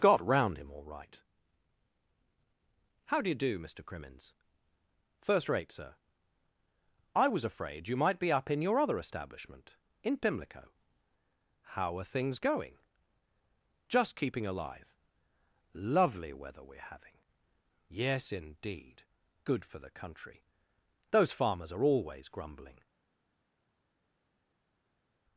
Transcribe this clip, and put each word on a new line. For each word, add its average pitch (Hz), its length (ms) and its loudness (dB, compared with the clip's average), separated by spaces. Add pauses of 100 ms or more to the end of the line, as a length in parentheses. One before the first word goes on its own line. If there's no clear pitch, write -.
Got 180 240 8
round 113 320 4
him 71 140 -12
all 71 120 -12
right. 73 380 -14 (1800)
How 302 160 2
do 196 80 0
you 151 60 2
do, 117 240 0
Mister - 240 -10
Crimmins? 67 500 -12 (880)
First 196 280 2
rate, 98 240 -2
sir. 67 220 -14 (1200)
I 240 120 8
was 196 180 2
afraid 80 420 -6
you 120 80 0
might 170 220 4
be 175 140 2
up 135 180 2
in 147 140 2
your 208 160 2
other 220 180 2
establishment - 760 -10 (280)
in 269 140 0
Pimlico. 90 520 -4 (920)
How 90 380 -2
are 95 40 -6
things 131 360 -2
going? 165 380 -2 (1120)
Just 240 260 2
keeping 117 320 -2
alive. 85 480 -6 (760)
Lovely 101 600 0
weather 69 300 -12
we're 67 260 -16
having. - 300 -18 (680)
Yes, 127 440 -2
indeed. 80 720 -10 (420)
Good 120 180 0
for - 140 -14
the 67 140 -14
country. - 500 -14 (680)
Those 208 200 6
farmers 92 400 0
are 92 120 0
always 92 440 2
grumbling. 71 540 -12 (2500)